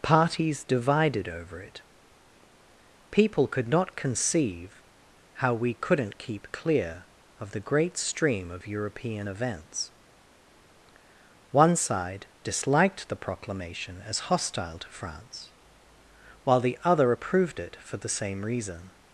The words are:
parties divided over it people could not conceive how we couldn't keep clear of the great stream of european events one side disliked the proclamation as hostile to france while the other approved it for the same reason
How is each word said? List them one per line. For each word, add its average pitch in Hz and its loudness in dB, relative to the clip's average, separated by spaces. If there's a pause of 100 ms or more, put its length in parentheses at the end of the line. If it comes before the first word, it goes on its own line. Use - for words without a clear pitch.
parties 160 4
divided 127 2
over 85 -12
it - -18 (1300)
people 208 6
could 120 -2
not 165 0
conceive 110 -2 (520)
how 127 0
we 117 0
couldn't 123 -2
keep - -10
clear 90 -2 (340)
of 104 -12
the 110 -6
great 151 0
stream 98 -2
of 90 -12
european 104 -6
events 98 -6 (1600)
one 160 8
side 95 -2 (160)
disliked 147 2
the 104 -2
proclamation 92 -8
as - -4
hostile 85 -2
to - -12
france - -12 (920)
while 127 6
the 123 0
other 151 6
approved 175 2
it 87 -10
for - -10
the 107 -6
same 98 -4
reason 95 -6 (220)